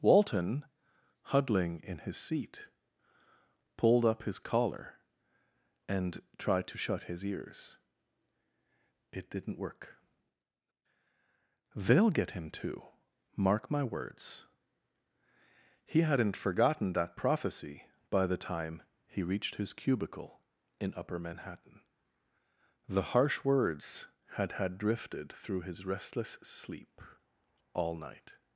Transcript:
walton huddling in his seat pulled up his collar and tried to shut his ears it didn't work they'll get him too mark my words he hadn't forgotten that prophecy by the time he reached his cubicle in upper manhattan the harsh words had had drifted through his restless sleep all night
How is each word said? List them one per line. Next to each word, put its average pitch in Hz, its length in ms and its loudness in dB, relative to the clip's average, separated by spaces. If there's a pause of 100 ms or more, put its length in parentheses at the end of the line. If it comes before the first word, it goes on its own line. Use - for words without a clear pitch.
walton 120 600 6 (600)
huddling 95 560 2
in 90 180 -8
his - 180 -6
seat - 520 -6 (1080)
pulled 117 260 6
up 110 200 2
his - 160 -4
collar - 560 -2 (920)
and 92 360 -2 (160)
tried 95 280 2
to - 100 -10
shut - 260 -2
his 87 200 -6
ears - 540 -8 (1300)
it 95 180 -10
didn't 98 300 -6
work - 400 -10 (1800)
they'll 127 340 6
get 117 220 2
him 82 180 -6
too - 320 -6 (540)
mark 101 340 2
my 147 140 0
words - 600 -8 (1400)
he - 160 4
hadn't 127 360 4
forgotten 104 560 2
that 87 240 0
prophecy 92 640 -2 (260)
by 95 160 4
the 90 120 0
time 82 440 -6 (260)
he - 140 -4
reached 92 360 -2
his 104 140 -4
cubicle - 680 -4 (380)
in 95 160 -2
upper 87 240 -6
manhattan 85 600 -12 (1080)
the 95 260 0
harsh 131 300 2
words 117 640 0 (240)
had 98 220 -2
had 92 260 -4
drifted 101 520 -2
through 95 300 -6
his 85 240 -10
restless 98 560 -6
sleep - 580 -10 (760)
all 85 180 0
night 76 440 -14 (180)